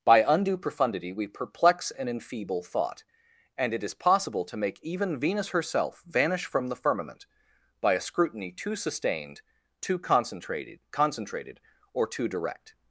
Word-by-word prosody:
By 115 -1 +9
undue 190 +5 +4
profundity 90 - -1
we 105 +1 -3
perplex 170 - +3
and 130 -2 -5
enfeeble 115 -6 -5
thought; 350 +7 -3 0.5
and - - 0
it - - -3
is - - -3
possible 195 - +3
to 90 - -10
make 100 -2 -2
even 175 -2 -2
Venus 195 +8 0
herself 165 -3 0
vanish 180 +1 +2
from 125 -1 -1
the 125 - -3
firmament - - -2 0.5
by - - +5
a 90 - +1
scrutiny 110 - 0
too 205 - -5
sustained, 80 - -2 0.4
too 185 -1 -1
concentrated 485 - 0
concentrated, 470 -1 -1 0.3
or - - +1
too - - -2
direct. 445 - -6
165 Hz, 150 wpm, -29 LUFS, -, 0.5 s, By